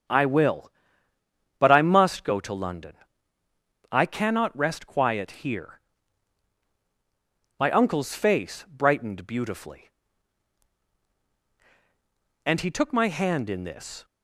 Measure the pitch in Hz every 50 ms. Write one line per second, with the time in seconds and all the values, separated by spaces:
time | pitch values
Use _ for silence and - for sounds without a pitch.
0 | _ _ 123 135 143 135 135 151 156 131 90 71 - - _ _ _ _ _ _
1 | _ _ _ _ _ _ _ _ _ _ _ _ 127 135 139 143 151 170 185 196
2 | 190 175 - - _ - 104 98 - - 104 98 95 90 90 85 80 78 - _
3 | _ _ _ _ _ _ _ _ _ _ _ _ _ _ _ _ _ _ - 127
4 | 165 - - - 208 220 220 226 233 196 - 135 143 160 160 - - - - 147
5 | 131 120 113 104 95 - - - - 143 117 92 76 - - _ _ _ _ _
6 | _ _ _ _ _ _ _ _ _ _ _ _ _ _ _ _ _ _ _ _
7 | _ _ _ _ _ _ _ _ _ _ _ _ 139 143 - 208 247 - 170 147
8 | 131 - - - - 208 202 139 92 - - - - _ 151 127 143 143 147 -
9 | 123 107 98 92 90 - 113 123 120 107 95 - - 76 73 - _ _ _ _
10 | _ _ _ _ _ _ _ _ _ _ _ _ _ _ _ _ _ _ _ _
11 | _ _ _ _ _ _ _ _ _ _ _ _ _ _ _ _ _ _ _ _
12 | _ _ _ _ _ _ _ _ _ 143 160 160 - 180 - - 302 - - 233
13 | 226 214 151 147 190 185 175 143 113 101 98 92 90 87 71 - - - - -
14 | - _ _ _